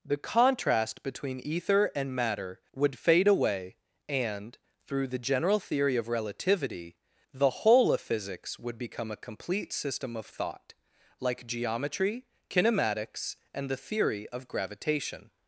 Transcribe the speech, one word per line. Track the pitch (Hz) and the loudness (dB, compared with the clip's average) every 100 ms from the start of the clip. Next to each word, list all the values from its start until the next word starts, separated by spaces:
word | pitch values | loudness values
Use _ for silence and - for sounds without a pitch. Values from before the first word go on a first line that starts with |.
The | - 143 | -2 -4
contrast | - 226 254 262 151 113 110 - | 0 4 4 4 2 2 0 -4
between | 139 - 135 131 | -8 -6 -6 -6
ether | 147 165 - 202 208 | -4 -4 2 2 2
and | 143 139 | 0 -2
matter | 127 117 101 92 95 _ | 0 0 -2 -6 -10 _
would | 131 143 131 | 0 0 2
fade | - 170 190 | 4 6 6
away, | 190 120 98 92 _ _ _ - | 4 4 0 -6 _ _ _ -6
and, | 139 117 101 107 - _ _ - | -2 -2 -4 -8 -16 _ _ -4
through | 139 135 | -2 -2
the | 127 | -4
general | 123 131 170 208 | 0 0 2 0
theory | - 143 143 123 | 0 0 2 2
of | 110 | 0
relativity, | 117 107 - 180 196 135 95 85 _ _ _ _ | -2 -2 -2 0 0 0 -6 -10 _ _ _ _
the | 131 135 - | 2 2 4
whole | 220 247 202 | 6 6 6
of | 131 | 2
physics | - 110 98 92 - - | 0 -4 -4 -10 -12 -10
would | 120 117 | -8 -6
become | 113 - 110 | -8 -6 -6
a | 110 | -8
complete | - 107 - 196 - | -10 -10 -4 -4 -4
system | - 143 - 123 | -6 -6 -6 -6
of | 117 | -8
thought, | - - 90 - - - _ _ _ _ | -10 -6 -6 -6 -16 -20 _ _ _ _
like | 127 123 117 | -4 -4 -6
geometry, | 120 117 117 143 - 190 240 _ _ _ | -4 -2 -2 -4 0 -2 -2 _ _ _
kinematics, | 185 214 208 113 104 110 - - - _ | 2 2 2 0 -2 -6 -8 -10 -12 _
and | - 139 | -8 -4
the | 131 | -6
theory | - 214 160 104 107 | -4 0 0 0 -6
of | 127 131 | -10 -6
gravitation. | 110 95 104 - 151 - 85 - _ | -4 -4 -4 -2 -2 -4 -10 -16 _